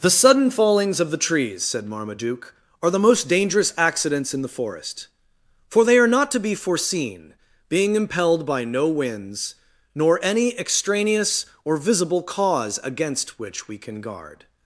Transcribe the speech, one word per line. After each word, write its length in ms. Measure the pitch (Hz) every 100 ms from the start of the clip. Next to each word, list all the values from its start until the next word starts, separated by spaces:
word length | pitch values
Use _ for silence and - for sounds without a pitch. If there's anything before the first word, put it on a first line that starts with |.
"The 80 | 185
sudden 400 | - 262 269 262
fallings 500 | 247 214 202 202 165
of 120 | 160
the 60 | 160
trees," 460 | - 165 120 92
said 220 | - 120
Marmaduke, 680 | 104 107 107 101 117 120 - _ _ _
"are 80 | 170
the 80 | 190
most 300 | 214 240 139
dangerous 440 | 175 202 202 180 -
accidents 560 | 165 165 156 143 131
in 80 | 135
the 60 | 135
forest, 640 | - 113 82 - - - _ _ _ _ _ _
for 160 | 220
they 140 | 226 247
are 80 | 240
not 240 | 208 277
to 80 | 247
be 160 | 208
foreseen, 800 | 196 190 170 - 180 123 90 78 _ _ _ _
being 260 | 180 202
impelled 480 | 214 214 175 175 165
by 200 | 147 135
no 240 | 117 127 156
winds, 640 | 151 131 107 98 101 - - _ _ _
nor 260 | 147 156 170
any 340 | 185 226 240 240
extraneous 880 | 170 - - 202 214 214 202 - - _
or 140 | 151 156
visible 460 | 156 202 170 180
cause 560 | - - 196 151 107 -
against 560 | 135 127 156 131 - -
which 300 | 104 - -
we 100 | 104
can 240 | - 107
guard." 440 | 110 95 78 76 _ _